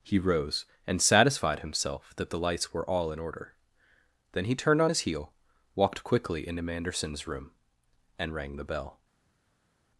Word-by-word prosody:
He 100 Hz, -, +2 dB
rose, 90 Hz, 0 st, 0 dB, 0.2 s
and 90 Hz, -1 st, -1 dB
satisfied 85 Hz, -, +7 dB
himself 70 Hz, -3 st, -4 dB
that -, -, -5 dB
the 85 Hz, -, -4 dB
lights 85 Hz, -1 st, -1 dB
were -, -, -4 dB
all 90 Hz, -4 st, 0 dB
in 75 Hz, -, -8 dB
order. 80 Hz, -1 st, -9 dB, 0.8 s
Then 90 Hz, -, -2 dB
he 125 Hz, +4 st, +1 dB
turned 155 Hz, +3 st, +4 dB
on 160 Hz, 0 st, +5 dB
his 165 Hz, -1 st, +3 dB
heel, 75 Hz, -, -4 dB, 0.4 s
walked -, -, +1 dB
quickly -, -, -1 dB
into 85 Hz, 0 st, -5 dB
Manderson's 85 Hz, -3 st, -4 dB
room, -, -, -8 dB, 0.7 s
and 80 Hz, -1 st, -4 dB
rang 70 Hz, -2 st, -7 dB
the 70 Hz, -, -9 dB
bell. -, -, -7 dB
85 Hz, 160 wpm, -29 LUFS, 75-90 Hz, 0.8 s, satisfied